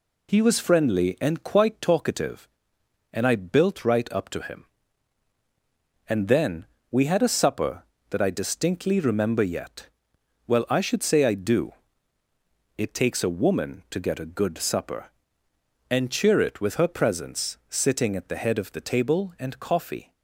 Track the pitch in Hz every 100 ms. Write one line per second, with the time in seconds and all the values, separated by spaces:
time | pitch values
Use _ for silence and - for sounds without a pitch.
0 | _ _ _ 208 226 220 - 170 143 90
1 | 90 - 135 165 - 196 220 - - 160
2 | - - - - - _ _ _ _ _
3 | _ 113 127 113 90 135 185 - 117 120
4 | 120 98 - - - - - _ _ _
5 | _ _ _ _ _ _ _ _ _ _
6 | - 110 98 135 143 82 - _ _ 123
7 | 139 190 240 - 147 - 73 87 _ _
8 | _ 101 98 90 95 - 165 180 190 196
9 | 143 107 110 117 98 80 - - - _
10 | _ _ _ _ - 117 - 143 196 233
11 | - 156 131 101 95 113 - - _ _
12 | _ _ _ _ _ _ _ - 107 -
13 | 123 - 98 87 147 165 71 67 _ 98
14 | 87 78 80 90 98 78 - 98 - 55
15 | - _ _ _ _ _ _ _ _ 127
16 | 127 - 208 185 95 - 101 - 170 -
17 | 127 85 67 67 - - _ - 139 131
18 | 113 95 - 80 113 107 95 - - 123
19 | 123 165 196 - 131 - - 170 - 60
20 | - _